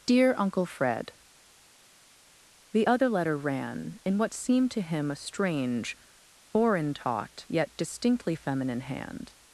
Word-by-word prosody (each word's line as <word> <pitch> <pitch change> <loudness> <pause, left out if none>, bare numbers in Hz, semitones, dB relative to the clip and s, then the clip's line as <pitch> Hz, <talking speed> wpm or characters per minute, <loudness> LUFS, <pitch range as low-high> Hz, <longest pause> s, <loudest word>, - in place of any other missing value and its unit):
"Dear 255 0 +7
Uncle 195 -2 +1
Fred": - - -2 1.6
the 220 +1 +4
other 250 +3 +5
letter 170 -8 +1
ran, 145 +6 -5
in 195 +2 +2
what 220 -2 +1
seemed 255 0 +3
to 220 - -2
him 155 -5 -2
a 140 - -5
strange, 135 - -2 0.4
foreign 205 -10 +2
taught, 120 -7 -4
yet 160 -3 0
distinctly 180 +2 0
feminine 130 -4 -3
hand. 135 0 -9
175 Hz, 125 wpm, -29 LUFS, 140-225 Hz, 1.6 s, Dear